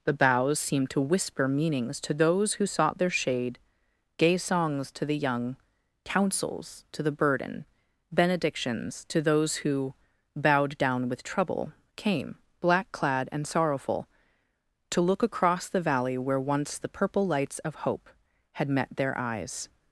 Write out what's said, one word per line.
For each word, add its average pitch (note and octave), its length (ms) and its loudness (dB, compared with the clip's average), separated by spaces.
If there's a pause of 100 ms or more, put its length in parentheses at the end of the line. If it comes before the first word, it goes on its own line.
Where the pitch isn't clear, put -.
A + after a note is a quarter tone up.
The D3+ 100 0
boughs C3+ 460 4
seemed C3+ 340 0
to D3 100 2
whisper C#3 460 0
meanings C#3 540 -2
to - 120 -4
those F3 400 2
who G3+ 120 0
sought - 320 0
their F3+ 120 0
shade, B2 500 -2 (580)
gay E3+ 200 4
songs D#3 540 0
to - 140 -4
the D3+ 120 -2
young, B2 400 -2 (480)
counsels - 840 -2
to D3+ 120 -6
the D3+ 80 2
burden, C#3+ 540 0 (460)
benedictions E3+ 960 0
to D#3+ 140 0
those D#3 360 2
who, C3+ 360 -2 (420)
bowed C#3+ 420 4
down B2+ 300 0
with B2 160 -6
trouble, - 480 -4 (240)
came, D#3+ 420 -2 (220)
black F3 320 2
clad C3 400 0
and D3 160 -4
sorrowful, D3+ 600 0 (840)
to F3+ 120 2
look F#3 200 2
across F3+ 460 2
the F#3+ 140 0
valley C3 360 0
where C3+ 220 0
once C#3+ 380 -2
the - 100 -8
purple G3 380 -2
lights C#3+ 340 -2
of D#3 160 -6
hope - 340 -4 (420)
had C#3 180 -4
met C3+ 260 0
their C3+ 220 -2
eyes. A2+ 500 -6 (240)